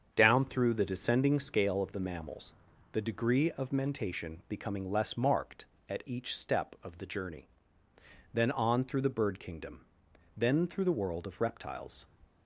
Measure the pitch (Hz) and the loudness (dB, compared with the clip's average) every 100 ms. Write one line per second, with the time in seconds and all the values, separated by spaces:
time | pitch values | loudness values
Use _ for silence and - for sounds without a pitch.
0 | _ - 110 127 131 131 123 110 95 92 | _ 4 6 6 2 2 2 2 0 2
1 | - 123 139 143 - 110 101 95 95 98 | 2 4 4 2 2 2 2 2 -2 -2
2 | 92 87 76 - - - - - - 110 | -4 -4 -8 -10 -14 -18 -20 -20 -6 -4
3 | 107 104 117 127 160 - 131 135 135 139 | -2 -2 2 4 2 -2 -2 0 -2 -2
4 | 101 - 82 80 - 104 - 101 95 104 | -4 -4 -8 -10 -8 -6 -4 -4 0 0
5 | 113 - 135 101 - - - _ - 147 | 0 0 2 2 0 -16 -20 _ -8 -6
6 | - 123 - - - 110 - - 92 82 | -4 -6 -4 -4 2 0 0 -10 -14 -12
7 | 92 101 92 76 - _ _ _ _ _ | -8 -6 -6 -8 -16 _ _ _ _ _
8 | - - - 113 117 - 113 123 131 139 | -20 -20 -6 0 0 2 2 2 0 0
9 | 131 113 104 92 - 82 78 73 - _ | 0 0 0 -2 -10 -10 -12 -14 -20 _
10 | _ - _ - 117 147 175 - 180 139 | _ -20 _ 0 2 4 2 0 0 2
11 | 95 85 92 - 113 - - 64 65 - | 0 -2 -6 -2 -2 -2 -10 -10 -10 -14
12 | - _ - _ | -18 _ -20 _